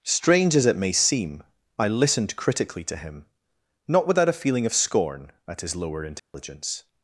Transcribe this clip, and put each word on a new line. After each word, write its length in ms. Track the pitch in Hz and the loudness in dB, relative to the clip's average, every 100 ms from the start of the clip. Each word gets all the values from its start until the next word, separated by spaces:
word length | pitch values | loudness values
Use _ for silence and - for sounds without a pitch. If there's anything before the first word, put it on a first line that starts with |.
Strange 520 | - - - 180 185 | -2 0 4 6 6
as 100 | 151 | 6
it 140 | 123 90 | 6 4
may 160 | 95 | 0
seem, 500 | 90 - 135 85 78 - _ _ - | 0 0 0 -4 -8 -18 _ _ -2
I 120 | 107 | -2
listened 480 | 110 139 - 101 - | 2 2 2 -2 -2
critically 480 | - - 101 - 80 | -2 -2 -4 -6 -10
to 100 | 80 | -10
him, 300 | 78 73 - _ _ _ _ _ - | -10 -14 -20 _ _ _ _ _ 0
not 220 | 175 180 | 2 4
without 220 | 180 170 | 2 2
a 100 | - | 2
feeling 260 | 139 127 113 | 0 0 0
of 80 | |
scorn 580 | - - 113 80 69 69 _ - | 0 0 0 0 -6 -16 _ -12
at 160 | 87 | -10
his 140 | 85 87 | -8 -6
lower 300 | 85 78 78 | -6 -6 -8
intelligence. 760 | 73 _ 69 71 73 - - _ _ | -12 _ -16 -16 -12 -10 -10 _ _